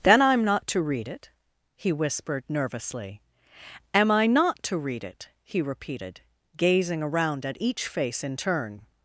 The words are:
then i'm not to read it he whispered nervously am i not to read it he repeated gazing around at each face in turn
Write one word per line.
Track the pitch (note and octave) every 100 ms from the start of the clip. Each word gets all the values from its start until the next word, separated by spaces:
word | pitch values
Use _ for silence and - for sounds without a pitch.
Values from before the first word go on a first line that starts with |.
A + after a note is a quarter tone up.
then | C#4 A#3
i'm | C4+ B3+
not | G#3+ G3+ -
to | F#3+
read | D3+ C3 A2
it | - - _ _ _ _ _
he | G3
whispered | D3+ D3+ - - C#3 -
nervously | D3+ C3 A#2+ - B2 G2 G2+ _ _ _ - - - _
am | G3 G#3+
i | G#3+ A3
not | C4 F4 -
to | - F3
read | C#3 A#2+
it | F#2+ - - _
he | _ F#3+
repeated | C#3 C3+ - B2+ F#2 - _ _ _ -
gazing | F3 F#3 F3 E3
around | D3+ E3 D#3+ C#3+ C3+
at | C#3
each | A#3 A3+ -
face | - C3 -
in | C#3 C3
turn | F#3+ E3+ A2 G#2 A2 _